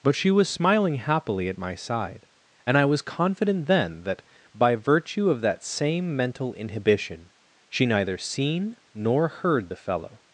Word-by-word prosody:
But 140 -1 +4
she 190 +5 +3
was 200 0 +5
smiling 185 -1 +3
happily 140 -9 -1
at 95 - -5
my 90 0 -7
side, 115 0 -6 0.4
and 125 +3 +4
I 145 - +7
was 145 0 +2
confident 190 0 -1
then 85 - +2
that, 95 0 -4 0.3
by 120 0 +4
virtue 155 - +2
of 130 -7 +1
that 115 - 0
same 160 +2 -2
mental 125 0 -3
inhibition, 100 -5 -1 0.4
she 130 - +2
neither 100 -5 +1
seen 170 - -3 0.2
nor 115 +9 +1
heard 150 - -1
the - - -9
fellow. - - -6
140 Hz, 165 wpm, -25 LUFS, 110-170 Hz, 0.4 s, I